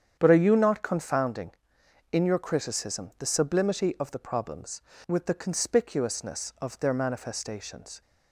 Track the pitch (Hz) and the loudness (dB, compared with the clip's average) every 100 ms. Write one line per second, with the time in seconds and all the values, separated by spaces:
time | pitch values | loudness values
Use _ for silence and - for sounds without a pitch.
0 | _ _ 165 165 185 220 214 208 - 175 | _ _ 8 8 8 6 4 2 -2 -4
1 | - 135 131 107 85 _ _ _ _ _ | 0 0 0 -4 -10 _ _ _ _ _
2 | _ 170 180 180 - 151 - - 104 - | _ 0 2 0 0 -2 -2 -6 -6 -8
3 | 90 _ 131 - 147 175 202 196 185 - | -10 _ -4 0 2 2 2 0 -2 -2
4 | 139 131 - 123 107 76 - - _ - | -6 -8 -4 -4 -4 -12 -12 -16 _ -20
5 | - 175 - 170 190 165 - 240 - 151 | -4 -2 0 -4 -4 -4 2 2 2 -2
6 | 120 - 107 - - _ 131 - 139 127 | -2 -4 -8 -10 -12 _ -10 -2 -2 0
7 | 131 123 - - - 107 - - - - | -2 -4 -8 -10 -10 -10 -12 -16 -18 -20
8 | _ _ _ | _ _ _